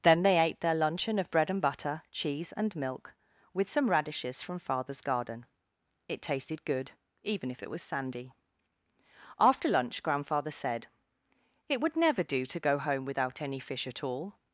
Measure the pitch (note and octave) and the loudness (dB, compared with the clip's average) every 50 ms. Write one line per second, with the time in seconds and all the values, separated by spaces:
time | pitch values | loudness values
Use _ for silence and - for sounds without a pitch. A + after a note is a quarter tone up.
0 | - E3+ D#3+ E3+ F3+ G3 F#3 E3 E3 - - _ - E3+ D#3+ D#3+ D#3 D#3 E3 F3+ | 8 6 6 8 6 6 6 6 4 2 0 _ 0 0 2 4 2 2 2 -2
1 | - A3+ G#3+ G3+ F3+ - - D#3+ D#3 D#3+ F#3+ G3 D#3 C#3 C#3 - - D3 D3 D#3+ | -2 0 0 0 -2 2 2 2 2 4 0 2 2 0 0 0 -4 -4 -4 -4
2 | _ _ - - - D3+ C#3+ D3 E3+ - - - G#3+ G#3+ - E3 C3+ C3 B2+ - | _ _ -10 -4 -4 -2 -2 -2 -6 -6 -4 -2 -2 -2 -2 -2 -4 -4 -4 -6
3 | _ - - _ _ _ _ _ _ _ _ F#3 G3 - - D4+ C#4 A3+ F3+ D#3 | _ -20 -20 _ _ _ _ _ _ _ _ -2 -2 2 2 2 4 4 4 4
4 | D3 D#3 C#3+ - - B2+ B2+ - - - F3+ F3 - - C3+ B2+ B2+ - C#3 - | 2 0 -6 -6 -6 -6 -6 -6 -6 -6 -8 -6 -2 -2 -2 -2 -2 -4 -8 -6
5 | - C#3+ C3 B2 A#2+ A#2 A#2 A#2 A#2+ _ _ _ _ _ _ _ _ _ _ _ | -2 0 0 0 0 -4 -8 -10 -12 _ _ _ _ _ _ _ _ _ _ _
6 | _ - D3+ - - - D3 C3+ - - D#3 D#3 _ - C#3 C3 C3 - - _ | _ -8 -8 -6 -4 -4 -4 -4 -2 -6 -8 -6 _ -2 -2 -2 -2 -6 -14 _
7 | _ _ _ _ - - G#3+ - - B2+ B2+ - - - - E3 - - - C#3 | _ _ _ _ -4 -4 -4 -2 -4 -6 -6 -6 -8 -8 -8 -8 -6 -4 -4 -4
8 | C3+ C3 A#2+ A#2+ B2 B2+ _ _ _ _ _ _ _ _ _ _ _ _ _ _ | -4 -4 -6 -8 -10 -12 _ _ _ _ _ _ _ _ _ _ _ _ _ _
9 | _ _ _ - - - - - - B3 C4+ - - D#4 F#3+ C3+ B2 A#2+ - - | _ _ _ -20 -20 -20 0 4 6 6 6 4 2 4 4 4 2 2 -6 -4
10 | - D#3+ C#3+ C#3+ C#3+ - D#3 D3 C#3 D3+ - - - C3 A#2 A#2 - _ _ _ | 0 0 0 0 0 0 -2 0 0 -2 -6 -4 -2 -2 -2 -2 -6 _ _ _
11 | _ _ _ _ _ _ _ _ _ _ _ _ _ _ D4 A#3+ C4 D#4+ - D#4+ | _ _ _ _ _ _ _ _ _ _ _ _ _ _ -2 0 0 0 2 2
12 | E4+ D#4+ C4 F#3+ E3 - C#3+ B2+ C3 - - E3+ - D3+ C#3+ C#3+ C3+ D3+ C#3 C3+ | 2 2 2 2 -2 0 -2 -2 -2 -2 -6 0 2 2 2 2 2 0 -2 0
13 | C3+ C3+ C3+ C#3 C3 B2+ B2+ - D3+ C#3 C3+ C3+ - - C3+ B2 - C3 A#2+ - | -2 -4 -2 -2 -2 -2 -2 -6 -6 -6 -6 -6 -6 -6 -6 -6 -6 -8 -8 -6
14 | - C3 B2 C3 E3+ G3+ - _ _ _ | -4 -4 -4 -4 -6 -10 -12 _ _ _